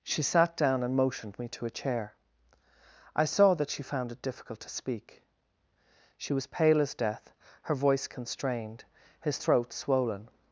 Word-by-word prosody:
She - - -1
sat 170 +3 +4
down 130 -4 +3
and 125 +1 -1
motioned 125 -6 0
me 120 -1 -6
to 120 - -7
a - - -3
chair. 115 -4 -4 1.0
I 155 - +4
saw 190 +5 +6
that 150 -2 -2
she - - -3
found 125 -3 -4
it 120 - -13
difficult 125 -4 -7
to - - -11
speak. 120 -5 -7 1.0
She - - -3
was 135 0 -1
pale 155 +1 +4
as 145 -2 +1
death, 110 -3 -4 0.3
her 155 - 0
voice 135 -1 +2
constrained, 120 -3 -5 0.4
his - - -1
throat 120 -1 +2
swollen. 120 -5 -1
130 Hz, 165 wpm, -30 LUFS, 120-145 Hz, 1.0 s, saw